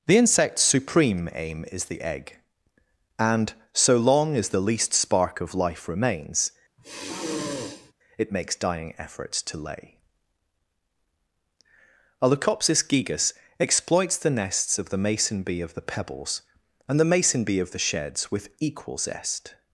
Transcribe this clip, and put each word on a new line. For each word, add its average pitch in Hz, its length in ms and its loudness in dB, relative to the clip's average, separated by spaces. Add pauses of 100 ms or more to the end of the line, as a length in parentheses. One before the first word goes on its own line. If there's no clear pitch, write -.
The 185 100 8
insect's 214 440 4
supreme 120 720 4
aim 80 380 -6
is 92 140 -6
the - 160 -8
egg; 73 380 -8 (800)
and, 113 340 2 (200)
so - 240 6
long 143 380 4
as 110 140 0
the 98 100 2
least 107 340 0
spark - 480 2
of 85 120 -6
life 87 340 -2
remains, 85 640 -2 (1700)
it 110 160 -2
makes 87 220 -4
dying 85 420 -4
efforts - 460 -8
to - 140 -10
lay. - 420 -12 (2250)
a 131 60 4
Leucopsis - 540 2
gigas 110 500 0 (260)
exploits 170 580 2
the 156 140 0
nests 104 480 -2
of 92 100 -6
the 98 80 -2
Mason 104 460 0
bee 87 180 -4
of 85 140 -6
the - 60 -8
Pebbles - 640 -8 (460)
and 143 100 2
the 160 60 6
Mason 170 400 2
bee 98 140 2
of 90 120 0
the 90 80 -8
Sheds 73 520 -4
with 101 180 -4 (120)
equal 151 360 -6
zest. - 580 -8 (180)